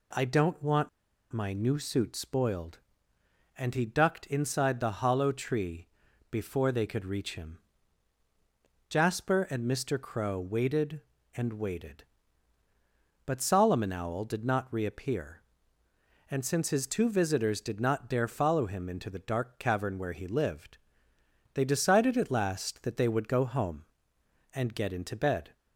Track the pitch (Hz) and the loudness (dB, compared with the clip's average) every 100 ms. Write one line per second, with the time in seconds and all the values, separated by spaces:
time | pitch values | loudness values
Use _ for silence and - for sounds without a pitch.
0 | _ - 131 151 160 - 147 147 147 _ | _ -2 2 4 2 0 0 2 0 _
1 | _ _ _ 113 101 98 117 147 - 139 | _ _ _ -4 -2 0 0 0 0 0
2 | 104 - - 131 123 92 82 - _ _ | 0 -4 -4 0 0 -2 -8 -16 _ _
3 | _ _ _ _ _ - 127 127 113 151 | _ _ _ _ _ -6 -4 -2 0 4
4 | 160 - - 143 143 - 135 123 117 98 | 4 2 -4 -2 -2 0 0 0 -2 0
5 | 127 127 139 135 - 120 90 85 - _ | 2 4 2 0 -2 -2 -2 -6 -16 _
6 | _ _ _ 113 - 139 131 123 104 113 | _ _ _ -6 -4 0 0 0 -2 -4
7 | 92 101 - - 80 82 _ _ _ _ | -4 -6 -6 -10 -12 -14 _ _ _ _
8 | _ _ _ _ _ _ _ _ _ 151 | _ _ _ _ _ _ _ _ _ 2
9 | 170 180 - 190 185 131 117 127 - 135 | 2 2 0 0 2 -2 0 -2 -2 -4
10 | - 117 104 95 92 110 131 151 147 151 | -4 -4 -2 -2 -2 0 0 0 -2 -6
11 | _ _ _ - 120 107 104 85 80 73 | _ _ _ -4 -4 -2 -4 -4 -10 -18
12 | - _ _ _ _ _ _ _ _ _ | -20 _ _ _ _ _ _ _ _ _
13 | _ _ - 131 - 190 220 143 101 90 | _ _ -6 -4 2 6 6 4 2 -2
14 | 87 85 110 110 120 131 127 117 104 - | -4 -4 -4 -2 0 0 0 -2 -2 -4
15 | - 107 76 - _ _ _ _ _ _ | -4 -4 -6 -16 _ _ _ _ _ _
16 | _ _ _ 139 127 170 160 143 131 - | _ _ _ -6 -2 -2 0 -2 0 0
17 | 233 196 165 147 110 104 - 104 127 143 | 2 2 2 2 2 0 -4 -2 0 0
18 | - 123 117 - 147 165 107 95 90 90 | 0 0 0 2 2 2 0 -4 -6 -6
19 | 107 92 - 113 127 _ 127 107 101 95 | -8 -10 -2 -2 -2 _ 0 2 0 -4
20 | 92 85 90 120 131 73 - - _ _ | -6 -6 -4 -2 -2 -4 -16 -20 _ _
21 | _ _ _ _ _ - 135 139 - 202 | _ _ _ _ _ -2 0 2 6 6
22 | 254 247 - 123 98 95 - - 127 110 | 6 0 0 0 0 -2 -8 -6 -6 0
23 | 120 110 110 127 131 127 95 76 - _ | 2 2 0 0 0 0 -2 -4 -16 _
24 | _ _ _ _ _ 135 123 107 101 90 | _ _ _ _ _ -4 -4 -2 -4 -4
25 | 90 107 147 98 - _ _ | -6 -2 0 0 -4 _ _